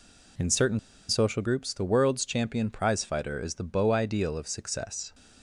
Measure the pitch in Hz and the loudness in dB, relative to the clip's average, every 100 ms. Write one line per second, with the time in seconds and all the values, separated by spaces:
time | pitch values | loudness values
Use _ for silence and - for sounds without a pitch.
0 | - - - - 87 - 131 110 - - | -20 -20 -18 -4 0 4 2 2 -4 -20
1 | - - 110 - 104 131 - - 92 117 | -2 2 2 2 0 -2 -2 -4 2 4
2 | 135 131 - 120 113 117 110 - 107 101 | 4 2 -2 -2 -2 0 -2 0 0 0
3 | - 76 73 73 82 - 85 95 107 113 | 0 -2 -2 -4 -6 -6 -2 2 4 2
4 | 110 107 87 78 78 - - - - - | 0 0 0 -2 -6 -8 -6 -6 -6 -10
5 | - - - - | -12 -18 -20 -20